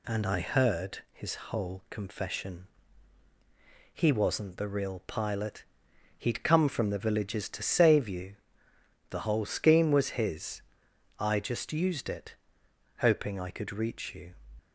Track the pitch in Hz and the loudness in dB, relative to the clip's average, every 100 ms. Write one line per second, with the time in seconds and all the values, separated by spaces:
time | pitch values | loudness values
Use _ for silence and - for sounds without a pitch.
0 | - 113 98 92 - 135 127 85 98 - | -2 -2 0 -2 0 2 4 2 -4 -8
1 | - - 98 - - 113 90 92 _ - | -16 -10 -10 -8 -6 -4 -4 -8 _ -10
2 | 98 - 95 - 104 87 92 _ _ - | -8 -6 -6 -4 -6 -10 -14 _ _ -20
3 | - - _ _ _ _ - - - - | -20 -20 _ _ _ _ -20 -20 -20 2
4 | 160 117 98 - 101 87 104 101 98 92 | 2 4 2 0 -8 -6 -4 -2 -2 -4
5 | - - 107 101 101 - - _ _ _ | -6 -2 -2 -2 -4 -8 -20 _ _ _
6 | _ _ 117 - - 165 147 - 107 101 | _ _ -2 -2 2 4 4 2 0 0
7 | 110 107 101 110 - - - - 165 151 | 0 0 -2 -4 -6 -8 -4 6 6 6
8 | 110 90 92 101 _ _ _ _ _ _ | 2 -8 -8 -16 _ _ _ _ _ _
9 | _ 90 110 107 104 - 156 160 160 143 | _ -4 0 0 -2 4 6 6 6 4
10 | 131 - 107 78 - - _ _ _ _ | 2 0 -2 -2 -10 -14 _ _ _ _
11 | _ - 107 107 - 120 - 156 185 156 | _ -4 0 0 0 -6 -4 -2 0 -2
12 | - 85 - - _ _ _ _ _ - | -6 -8 -10 -20 _ _ _ _ _ 2
13 | 123 107 107 98 90 - 104 101 113 - | 4 4 -2 -4 -6 -6 -8 -2 -4 -4
14 | - - 87 - - - _ | -12 -12 -16 -16 -18 -20 _